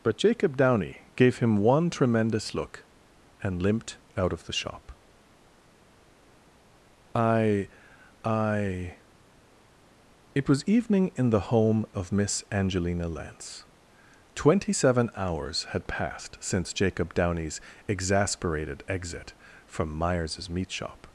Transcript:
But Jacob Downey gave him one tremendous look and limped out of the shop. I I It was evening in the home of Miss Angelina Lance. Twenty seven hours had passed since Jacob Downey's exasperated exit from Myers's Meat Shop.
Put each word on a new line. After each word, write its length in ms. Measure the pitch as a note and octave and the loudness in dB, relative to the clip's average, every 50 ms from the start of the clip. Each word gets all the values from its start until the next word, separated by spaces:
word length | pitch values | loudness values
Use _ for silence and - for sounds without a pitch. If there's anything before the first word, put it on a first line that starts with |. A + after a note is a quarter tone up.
| _ | _
But 140 | A#2 G#2+ | -2 -2
Jacob 400 | - - G#3 A#3+ - - F3 C3 | 2 2 2 2 2 0 -2 2
Downey 440 | C3 C3+ B2+ B2 G#2+ E2 C2+ - - - - _ | 2 4 4 4 2 0 -4 -8 -16 -20 -18 _
gave 240 | - B2+ B2+ A#2+ - | 4 4 4 6 4
him 180 | B2 A#2 G#2+ | 2 4 4
one 340 | G2+ G2+ A2+ C3 D#3 E3+ E3+ | 4 6 4 4 4 2 0
tremendous 640 | - - D3 B2 A#2 A2+ A2 A2+ A2 G#2+ - - - | 0 0 2 2 4 2 2 0 -2 -4 -6 -6 -6
look 320 | E2 D2 - - - - _ _ _ _ _ _ _ _ _ _ _ | -6 -6 -6 -10 -20 -20 _ _ _ _ _ _ _ _ _ _ _
and 220 | - G2+ F2+ F2 | -6 -4 -2 0
limped 360 | F2+ G2 G#2+ A2+ - - - - _ _ _ | 2 2 2 0 -2 -8 -16 -16 _ _ _
out 160 | - F#2 F2 | -2 0 0
of 140 | E2+ E2+ - | -2 -4 -8
the 60 | - | -6
shop. 400 | - - - - - - _ - - _ _ _ _ _ _ _ _ _ _ _ _ _ _ _ _ _ _ _ _ _ _ _ _ _ _ _ _ _ _ _ _ _ _ _ _ _ _ _ _ _ _ _ - | -6 -6 -6 -6 -10 -12 _ -18 -20 _ _ _ _ _ _ _ _ _ _ _ _ _ _ _ _ _ _ _ _ _ _ _ _ _ _ _ _ _ _ _ _ _ _ _ _ _ _ _ _ _ _ _ -2
I 540 | A#2 A2+ A2+ A2+ A2+ A2 G#2+ G#2 G2+ F#2+ - - - - - - - - - - _ - | 0 2 4 4 4 4 4 2 0 -2 -4 -12 -20 -20 -20 -20 -20 -20 -20 -20 _ -4
I 720 | A2+ A2 A2 G#2+ G#2+ G#2+ G#2 G#2 G2 F#2 F2+ F2+ F2 - - - _ _ _ _ _ _ _ _ _ _ _ _ _ _ _ _ _ - _ _ _ - _ _ _ - | -2 0 0 0 0 0 0 -2 -2 -4 -4 -6 -8 -12 -16 -20 _ _ _ _ _ _ _ _ _ _ _ _ _ _ _ _ _ -20 _ _ _ -20 _ _ _ -4
It 140 | C#3+ C#3 - | -2 2 2
was 160 | C#3 C#3 - | 2 2 4
evening 460 | - G#3 A#3+ A3+ - G#3 F#3+ F#3 F3+ - | 2 2 2 4 4 4 4 4 2 0
in 140 | - B2+ A#2+ | 0 2 4
the 180 | A2 G#2 F2 - | 4 2 2 2
home 360 | B2 A2+ A2 A2 A2 A2 G#2 - | 4 4 4 4 4 2 0 -2
of 200 | - G2+ F#2+ - | -6 -8 -4 -2
Miss 320 | G2 G2 G2+ G2 - - - - | 0 0 0 0 -2 -6 -6 -4
Angelina 580 | G#2+ G2+ G2 F#2+ F#2 F2+ E2+ F2 F2 E2+ E2+ E2+ | -2 0 0 0 0 0 -2 -2 -2 -2 -4 -6
Lance. 560 | E2 D2+ - - - - - - - - - - _ _ _ _ - - - - - - _ _ _ | -6 -8 -12 -14 -16 -18 -18 -16 -16 -18 -20 -20 _ _ _ _ -20 -20 -20 -20 -20 -20 _ _ _
Twenty 360 | - - C#3 F3+ G3+ - - | 2 4 4 4 4 2 -2
seven 400 | G3 - - C3 B2 B2 A#2 G#2+ - | -2 2 4 4 4 4 0 0 -2
hours 480 | - F#2+ F2+ E2 D2+ C#2+ C#2+ D2+ - - - | -6 -4 -4 -4 -4 -6 -6 -8 -8 -8 -4
had 180 | - F#2+ - - | -6 -6 -4 -4
passed 480 | - - F#2+ C#2+ - - - - - - | -6 -4 -6 -6 -6 -10 -16 -16 -16 -14
since 320 | - - - F#2+ E2+ - - | -6 -2 -2 -2 -2 -2 -2
Jacob 400 | - G2+ F#2 - - F2 E2+ - | 0 0 0 0 -2 -6 -2 0
Downey's 480 | F#2 F2+ F2 E2+ E2+ D#2+ D2+ - - - - - - - - | 0 0 2 0 -2 -4 -6 -8 -12 -16 -18 -20 -14 -6 -6
exasperated 960 | G#2 F#2 F#2+ F#2 G2+ G2 G2+ F#2+ - - - F2 D#2 D2+ D#2 C#2+ C#2 - - - | -4 -4 0 0 2 2 2 0 -4 -4 -4 -2 -2 -2 -4 -6 -10 -12 -8 -6
exit 440 | G2 F#2 F2+ E2+ E2 - - - - _ - - - - - | -6 -6 -6 -8 -12 -12 -14 -16 -20 _ -20 -20 -20 -20 -20
from 300 | _ - - F2+ D#2 D2+ | _ -6 -6 -4 -4 -2
Myers's 560 | D#2 E2 F2 F2+ F2 E2 D#2 - - - - | -2 -2 0 0 -2 -2 -4 -8 -10 -10 -6
Meat 200 | E2+ F#2 F#2+ - | -4 -6 -4 -6
Shop. 340 | - - - - - - - - | -8 -10 -10 -10 -12 -16 -20 -20